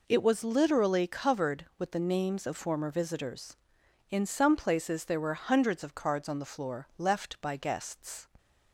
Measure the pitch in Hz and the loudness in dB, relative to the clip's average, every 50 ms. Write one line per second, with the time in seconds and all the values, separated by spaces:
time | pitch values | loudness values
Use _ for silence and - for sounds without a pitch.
0 | _ _ 233 240 185 226 226 - - 226 226 269 311 302 302 247 208 190 185 180 | _ _ 2 4 4 4 2 2 -2 0 4 4 4 6 6 4 4 4 4 2
1 | 180 175 - - - 277 262 208 170 147 143 147 170 - _ _ 180 - - 170 | 2 0 -2 -2 0 0 2 4 2 0 0 -4 -8 -20 _ _ -8 -4 -2 -2
2 | 170 175 185 185 190 190 196 196 - 127 151 - - 175 160 151 151 151 143 175 | 0 0 2 2 0 0 -2 -4 -4 -6 -8 -6 -4 -2 -2 -2 -2 -2 -2 -2
3 | 170 165 165 151 147 123 139 - - - - _ _ _ _ _ _ _ _ _ | -2 -2 -4 -6 -6 -8 -8 -10 -16 -18 -18 _ _ _ _ _ _ _ _ _
4 | _ _ 196 196 202 196 - - 277 294 311 294 - 202 165 165 - - 165 160 | _ _ -2 -2 -2 -2 2 4 4 4 4 4 2 0 0 0 0 -2 -4 -4
5 | - - 170 156 156 156 156 - - - 262 269 262 233 180 - - 147 _ - | -2 -2 -2 -2 0 -2 -4 -4 0 2 4 4 4 2 0 -2 -6 -12 _ -2
6 | - 160 147 147 143 - 147 143 143 - - - 139 131 123 120 135 _ _ - | -2 0 0 0 -2 -4 -6 -6 -6 -8 -8 -8 -6 -6 -6 -8 -10 _ _ -2
7 | 170 185 202 202 - - - _ - 147 143 139 - 151 117 82 - - - _ | 0 0 0 0 -2 -12 -12 _ -6 -6 -6 -4 -2 -2 -2 -2 -4 -10 -14 _
8 | - - - - - _ _ - _ _ _ _ _ _ | -14 -14 -14 -14 -16 _ _ -20 _ _ _ _ _ _